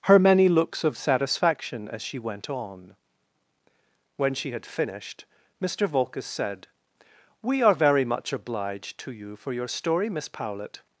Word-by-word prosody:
Her 195 Hz, 0 st, +11 dB
many 190 Hz, -1 st, +7 dB
looks 165 Hz, -1 st, +2 dB
of 155 Hz, -, +1 dB
satisfaction 135 Hz, -, +1 dB
as 115 Hz, -, -8 dB
she 135 Hz, -, -6 dB
went 115 Hz, -3 st, -7 dB
on. 100 Hz, -9 st, -8 dB, 1.2 s
When 135 Hz, -1 st, +1 dB
she 135 Hz, +1 st, -4 dB
had 120 Hz, -2 st, -7 dB
finished, -, -, -6 dB, 0.3 s
Mister 185 Hz, +3 st, 0 dB
Volkes 135 Hz, -, -1 dB
said: 100 Hz, -2 st, -5 dB, 0.8 s
"We 265 Hz, +3 st, 0 dB
are 215 Hz, -4 st, +7 dB
very 145 Hz, -4 st, +5 dB
much 120 Hz, +3 st, -3 dB
obliged 100 Hz, -6 st, -6 dB
to -, -, -9 dB
you 105 Hz, -3 st, -12 dB
for 125 Hz, +5 st, -7 dB
your 125 Hz, 0 st, -4 dB
story, 170 Hz, -, 0 dB
Miss 155 Hz, -8 st, -5 dB
Powlett. 105 Hz, -2 st, -8 dB
135 Hz, 155 wpm, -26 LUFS, 110-165 Hz, 1.2 s, Her